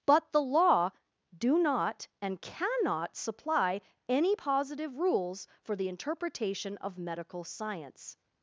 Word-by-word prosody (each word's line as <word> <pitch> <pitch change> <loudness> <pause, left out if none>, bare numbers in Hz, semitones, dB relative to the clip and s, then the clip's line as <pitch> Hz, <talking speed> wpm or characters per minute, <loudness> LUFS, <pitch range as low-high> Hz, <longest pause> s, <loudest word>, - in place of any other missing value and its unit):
But 310 +2 +6
the 300 - +5
law 285 - +5 0.4
do 255 - +4
not 275 -9 +1
and 190 -3 -4
cannot 450 +8 -1
supply 215 -5 0 0.3
any 320 +11 +4
positive 285 - -1
rules 195 - 0
for 210 - -3
the 190 -1 -2
interpretation 205 - -4
of 190 -2 -7
medical 170 0 -7
science. 180 -8 -8
240 Hz, 120 wpm, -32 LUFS, 190-310 Hz, 0.4 s, But